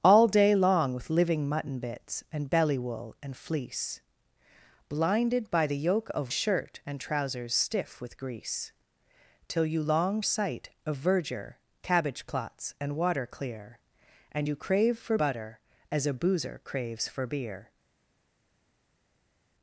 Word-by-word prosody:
All 210 Hz, +6 st, +11 dB
day 205 Hz, 0 st, +7 dB
long 185 Hz, -9 st, +4 dB
with 125 Hz, +5 st, -7 dB
living 165 Hz, -3 st, +3 dB
mutton 145 Hz, -2 st, -2 dB
bits 120 Hz, -1 st, -6 dB
and 145 Hz, -2 st, -3 dB
belly 155 Hz, -4 st, +4 dB
wool 120 Hz, -2 st, -6 dB
and 135 Hz, -3 st, -9 dB
fleece; 150 Hz, -6 st, -4 dB, 0.9 s
Blinded 220 Hz, +10 st, +1 dB
by 165 Hz, -3 st, +4 dB
the 145 Hz, -1 st, -2 dB
yoke 185 Hz, +9 st, +1 dB
of 130 Hz, -3 st, -2 dB
shirt 185 Hz, +6 st, 0 dB
and 140 Hz, -2 st, -7 dB
trousers 130 Hz, -6 st, -2 dB
stiff -, -, +1 dB
with 120 Hz, -1 st, -11 dB
grease, 130 Hz, -4 st, -5 dB, 0.8 s
Till 165 Hz, -1 st, +2 dB
you 160 Hz, 0 st, 0 dB
long 170 Hz, +8 st, +2 dB
sight 210 Hz, -3 st, 0 dB, 0.2 s
of 150 Hz, -2 st, -1 dB
verdure, 180 Hz, +3 st, 0 dB, 0.3 s
cabbage 170 Hz, -7 st, +1 dB
plots -, -, -5 dB
and 145 Hz, 0 st, -3 dB
water 165 Hz, -6 st, +1 dB
clear, 115 Hz, -3 st, -9 dB, 0.5 s
And 150 Hz, 0 st, -2 dB
you 150 Hz, -, 0 dB
crave 215 Hz, +9 st, +2 dB
for 225 Hz, -1 st, 0 dB
butter 110 Hz, -, -2 dB, 0.3 s
as 150 Hz, -1 st, 0 dB
a 145 Hz, -, +1 dB
boozer 175 Hz, +5 st, 0 dB
craves 115 Hz, -4 st, -3 dB
for 130 Hz, -2 st, -4 dB
beer. 115 Hz, -8 st, -6 dB
150 Hz, 140 wpm, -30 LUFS, 130-180 Hz, 0.9 s, All